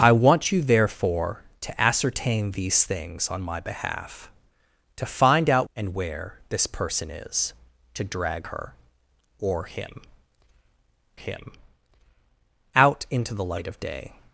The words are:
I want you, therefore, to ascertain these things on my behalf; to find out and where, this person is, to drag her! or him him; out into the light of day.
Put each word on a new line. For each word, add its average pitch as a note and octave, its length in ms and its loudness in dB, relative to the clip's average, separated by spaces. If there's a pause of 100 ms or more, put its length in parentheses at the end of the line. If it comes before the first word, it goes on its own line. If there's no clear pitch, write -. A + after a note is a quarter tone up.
I A#2 100 10
want C3 380 6
you, F#3 120 2
therefore, G2 800 2 (160)
to - 200 -10
ascertain A2+ 720 0
these F#2 320 0
things E2+ 420 -6
on F#2+ 160 -6
my E2+ 160 -6
behalf; - 720 -10 (640)
to - 100 -6
find D3 420 4
out C3 280 4
and G2+ 180 -6
where, F2 460 -6 (120)
this - 160 -2
person - 440 -6
is, - 420 -6 (420)
to A2 100 -4
drag E2+ 440 -4
her! - 260 -10 (680)
or F2+ 240 -2
him - 380 -12 (1120)
him; - 380 -12 (1200)
out C#3 340 6
into A#2+ 240 -2
the G2+ 120 -4
light F2 220 -6
of - 120 -12
day. - 380 -10 (180)